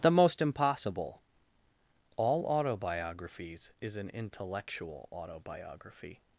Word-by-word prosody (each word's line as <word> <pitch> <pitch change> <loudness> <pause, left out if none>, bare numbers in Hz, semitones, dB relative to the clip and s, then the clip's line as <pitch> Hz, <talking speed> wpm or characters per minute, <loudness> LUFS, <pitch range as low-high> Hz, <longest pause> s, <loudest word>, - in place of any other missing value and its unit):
The 165 - +10
most 175 -1 +8
impossible 140 - +1 1.0
all 115 +9 +3
autobiographies 85 - -2
is 110 -1 -6
an 100 -2 -6
intellectual 100 -3 -7
autobiography. - - -12
110 Hz, 85 wpm, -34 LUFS, 90-145 Hz, 1.0 s, The